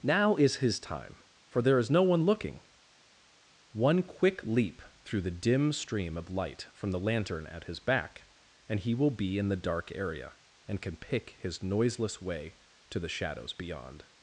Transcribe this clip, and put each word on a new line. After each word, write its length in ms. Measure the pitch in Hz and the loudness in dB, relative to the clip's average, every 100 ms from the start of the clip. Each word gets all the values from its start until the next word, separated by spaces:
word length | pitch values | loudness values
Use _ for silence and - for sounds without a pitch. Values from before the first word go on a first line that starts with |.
Now 320 | 131 180 208 | 2 4 4
is 200 | 185 139 | 6 6
his 240 | - 127 101 | 6 0 0
time, 420 | - 76 50 - - _ | -6 -8 -8 -18 -20 _
for 160 | _ 123 | _ 2
there 160 | 123 135 | 4 4
is 140 | 113 | 6
no 120 | 160 | 6
one 200 | 185 175 | 6 4
looking. 380 | 165 214 76 60 - _ _ _ _ _ _ _ _ _ _ | 4 2 -2 -10 -20 _ _ _ _ _ _ _ _ _ _
One 280 | 107 127 175 | 2 4 4
quick 380 | 180 - 185 190 | 0 2 2 2
leap 360 | - 117 95 - - _ | 0 2 2 -4 -20 _
through 200 | - 104 | -4 -2
the 160 | 90 87 | -2 0
dim 340 | 113 131 147 | 2 4 2
stream 440 | 147 - 107 87 80 | -2 -4 -4 -2 -6
of 140 | 85 | -4
light 380 | 92 82 - - | -4 -4 -8 -16
from 200 | - 104 | -6 -4
the 80 | 90 | 0
lantern 460 | 101 113 101 82 76 | 0 0 -2 -6 -8
at 180 | 85 | -12
his 160 | - 85 | -10 -6
back 440 | - 127 76 - - _ _ _ - | 0 0 -2 -16 -20 _ _ _ -4
and 100 | 104 | -2
he 120 | 117 | 0
will 180 | 120 143 | 2 0
be 280 | 107 95 98 | 2 -2 0
in 100 | 101 | 0
the 80 | 95 | 0
dark 340 | 90 85 - | 0 -4 -4
area, 400 | - 95 78 65 - _ _ - | -6 -6 -6 -10 -16 _ _ -8
and 160 | 98 | -6
can 120 | 92 | -6
pick 440 | 80 - 120 - - | -10 -4 -6 -6 -10
his 220 | 90 - | -8 -6
noiseless 580 | 92 101 123 117 110 - | -2 2 2 0 -4 -4
way 340 | 92 85 80 - _ - _ | -6 -6 -8 -16 _ -20 _
to 80 | - | -6
the 100 | 85 | -6
shadows 420 | - 87 58 58 | -4 -4 -6 -10
beyond. 540 | - 85 76 64 76 - _ | -10 -8 -8 -12 -18 -20 _